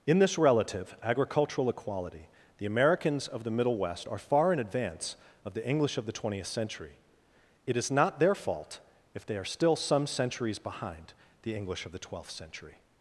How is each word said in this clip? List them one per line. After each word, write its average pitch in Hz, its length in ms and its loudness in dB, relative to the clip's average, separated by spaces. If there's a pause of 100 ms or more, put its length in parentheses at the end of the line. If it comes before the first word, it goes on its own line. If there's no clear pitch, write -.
In 160 120 6
this 190 180 4
relative 113 640 4
agricultural 131 640 2
equality 90 600 -6 (280)
the 101 80 -6
Americans 143 640 2
of 117 160 -8
the 113 80 -2
Middle 120 260 2
West 87 320 -4
are 107 100 -6
far 156 340 2
in 156 80 2
advance 104 560 -4 (280)
of 98 100 -10
the 110 120 -6
English 143 320 0
of 110 80 -6
the 110 60 -4
twentieth 98 340 -4
century. 85 520 -6 (680)
It 123 100 0
is 120 140 -2
not 143 300 2
their 185 140 6
fault - 480 -6 (340)
if - 120 -10
they 107 100 -4
are 92 80 -6
still 165 320 2
some 143 300 0
centuries 123 520 -2
behind 85 560 -10 (280)
the 110 120 -4
English 95 340 -6
of 82 60 -12
the 92 60 -12
twelfth - 320 -12
century. - 460 -16 (240)